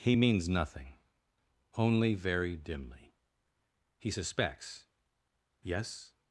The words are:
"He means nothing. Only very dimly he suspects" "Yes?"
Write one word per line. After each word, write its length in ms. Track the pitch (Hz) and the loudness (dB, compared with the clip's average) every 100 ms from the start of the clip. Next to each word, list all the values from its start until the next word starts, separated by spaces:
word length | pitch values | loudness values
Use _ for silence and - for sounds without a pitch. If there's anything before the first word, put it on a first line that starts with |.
"He 120 | 123 | 4
means 340 | 120 123 104 87 | 6 6 4 2
nothing. 460 | 90 80 - 67 - _ _ _ _ _ _ _ | 0 0 -6 -18 -20 _ _ _ _ _ _ _
Only 400 | - 113 113 113 | 0 2 4 2
very 420 | 101 92 90 87 85 | 0 0 0 -2 -6
dimly 560 | 76 76 65 65 - _ _ _ _ _ _ _ _ _ | -8 -10 -10 -16 -20 _ _ _ _ _ _ _ _ _
he 140 | 110 | -6
suspects" 720 | 95 87 - 92 69 - - _ _ _ _ _ _ _ _ | -4 -6 -2 -2 -4 -16 -18 _ _ _ _ _ _ _ _
"Yes?" 500 | 92 90 117 - - _ _ | -4 -4 -4 -12 -20 _ _